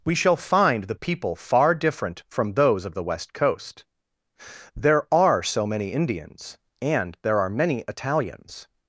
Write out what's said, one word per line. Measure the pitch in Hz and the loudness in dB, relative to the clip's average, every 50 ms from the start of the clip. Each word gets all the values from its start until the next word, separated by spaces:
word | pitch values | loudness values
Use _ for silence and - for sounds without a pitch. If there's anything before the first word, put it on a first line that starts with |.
| _ | _
We | 160 175 | -2 -2
shall | - - 185 175 | 2 4 2 2
find | - - - 185 190 202 160 123 110 98 | 2 0 0 2 4 4 4 2 0 -2
the | 101 110 | -6 -8
people | - - 175 175 - - 92 82 | -6 -4 -4 -4 -2 -2 -6 -6
far | - - - 127 123 139 160 170 | -6 -2 2 4 6 6 4 2
different | 156 160 156 147 - - 90 87 - - | 2 0 -2 0 -2 -6 -6 -6 -10 -18
from | _ - - 113 104 98 | _ -4 -2 -2 0 2
those | 135 143 135 110 95 87 | 4 4 4 4 2 -2
of | 90 80 | -6 -8
the | 98 85 | -6 -4
west | 87 82 85 - _ - | -4 -4 -6 -6 _ -4
coast. | - 147 135 - - - - - - _ _ _ _ _ _ _ _ _ _ _ _ - - - - - - _ | 0 0 0 0 -2 -10 -18 -20 -20 _ _ _ _ _ _ _ _ _ _ _ _ -20 -20 -20 -20 -20 -16 _
There | - 107 147 156 151 - _ 156 | 0 2 2 2 2 2 _ 2
are | 165 190 180 131 92 - | 4 4 4 4 2 0
so | - - 117 107 | -2 -2 -2 -2
many | 104 107 107 104 98 92 | 0 -2 -4 -4 -4 -2
Indians, | 143 170 139 107 82 76 - - - - - - _ _ _ _ _ | -2 -2 -2 -2 -6 -8 -12 -18 -18 -18 -20 -20 _ _ _ _ _
and | 127 143 160 123 92 90 82 _ | -4 -2 -2 -2 -2 -4 -10 _
there | - 110 107 104 | -2 0 0 2
are | 95 92 | 0 0
many | 101 123 160 180 139 113 - | 0 0 0 0 0 -4 -4
Italians. | - 101 - - 135 147 160 120 85 - - - - - - - _ _ _ _ | -10 -12 -8 -6 -2 -2 -2 -2 -4 -10 -14 -20 -20 -20 -20 -20 _ _ _ _